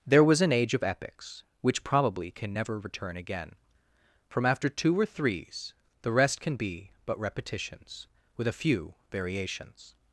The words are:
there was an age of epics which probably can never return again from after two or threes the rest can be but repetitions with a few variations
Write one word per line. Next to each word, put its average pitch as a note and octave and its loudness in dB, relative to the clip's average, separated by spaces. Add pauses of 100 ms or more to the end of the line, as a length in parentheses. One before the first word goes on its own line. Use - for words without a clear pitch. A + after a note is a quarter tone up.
there C#3+ 8
was D#3 6
an F#3 4
age A#2+ 2
of C3 -2
epics - -8 (180)
which B2 0
probably G2 0
can G2+ -10
never A2 -4
return G2 -10
again F2+ -8 (760)
from B2 0
after C3+ 2
two E3 2
or A3 2
threes - -4 (300)
the A#2 -2
rest C3 4
can D#3 -2
be F#2 -6 (140)
but F#2 -4
repetitions - -8 (300)
with A#2 -2
a A#2 0
few A2 0 (160)
variations F#2+ -6 (180)